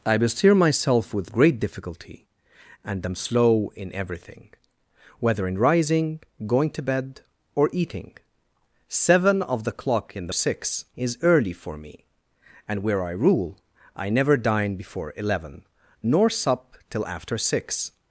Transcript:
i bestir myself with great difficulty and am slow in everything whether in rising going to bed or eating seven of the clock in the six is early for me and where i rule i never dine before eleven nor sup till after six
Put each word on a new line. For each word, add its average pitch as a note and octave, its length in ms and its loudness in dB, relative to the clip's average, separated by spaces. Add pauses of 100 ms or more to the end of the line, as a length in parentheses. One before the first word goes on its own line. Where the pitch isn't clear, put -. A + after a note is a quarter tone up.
i A2 140 2
bestir A#2 380 4
myself D3 580 2
with G2+ 180 -4
great B2 280 4
difficulty - 640 -8 (580)
and G2 220 -6
am F#2 80 -4
slow A#2 640 2
in F#2+ 180 -12
everything F#2 560 -10 (720)
whether G#2 280 0
in F#2 120 -2
rising D#3 640 2 (260)
going C3+ 240 2
to D#3 100 -10
bed C3 400 -4 (320)
or D3 180 2
eating E3 460 -6 (720)
seven F#3 540 2
of A#2 200 -4
the A2 80 -2
clock - 440 -4
in F#2 100 -8
the F2 80 -8
six - 540 -4 (100)
is B2 260 -4
early C#3+ 320 4
for D#2+ 240 -12
me - 260 -18 (640)
and G#2 140 -4
where G2+ 200 0
i F2 100 -4
rule G#2+ 440 2 (400)
i G2 140 -4
never C3+ 260 4
dine G#2 400 0
before F2+ 400 -8
eleven F#2 460 -4 (400)
nor E3+ 260 2
sup - 480 -2 (140)
till G#2+ 160 -4
after F2+ 320 -6
six - 540 -4 (180)